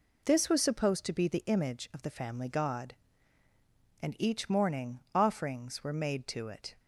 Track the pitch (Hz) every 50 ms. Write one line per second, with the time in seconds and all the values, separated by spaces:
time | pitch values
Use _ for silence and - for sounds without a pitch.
0 | _ _ _ _ _ - 302 320 - - 330 294 - 285 240 - 220 202 190 -
1 | - - 165 - 175 170 - - - - 220 196 156 131 120 120 - - - 139
2 | - 147 - - 131 117 117 123 127 127 - 151 151 143 123 120 123 127 - _
3 | _ _ _ _ _ _ _ _ _ _ _ _ _ _ _ _ _ _ _ _
4 | - - 139 - - 226 226 - - - 196 202 202 185 147 135 127 120 123 127
5 | _ _ - 180 208 220 - - 160 143 131 120 120 123 - - - 143 147 156
6 | 156 147 139 135 127 - - 120 113 110 98 - - - - - _